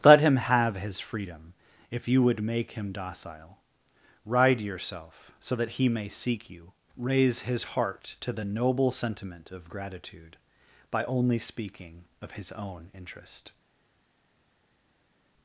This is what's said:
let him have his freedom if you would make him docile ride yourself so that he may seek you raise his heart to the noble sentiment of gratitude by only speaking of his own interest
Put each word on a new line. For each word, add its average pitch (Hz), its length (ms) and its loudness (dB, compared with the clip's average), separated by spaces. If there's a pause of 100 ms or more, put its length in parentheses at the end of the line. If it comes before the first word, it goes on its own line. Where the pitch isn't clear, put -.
let 147 160 12
him 143 180 4
have 120 380 2
his 95 240 -8
freedom 87 540 -10 (380)
if 123 160 -6
you 127 160 4
would 113 200 2
make 113 300 -4
him 101 220 -8
docile 87 680 -10 (640)
ride 123 360 4
yourself 92 800 -10
so - 180 -4
that 113 140 -2
he 127 180 2
may 110 180 -2
seek - 420 -4
you 85 220 -18 (240)
raise 131 440 2
his 120 240 -4
heart - 580 -4
to 127 100 -4
the 107 140 -6
noble 123 480 2
sentiment 95 640 -6
of 85 180 -14
gratitude 90 680 -12 (540)
by 113 140 0
only 123 340 2
speaking 87 680 -8 (160)
of 104 120 -12
his - 200 -8
own 92 420 -12
interest - 580 -16 (1900)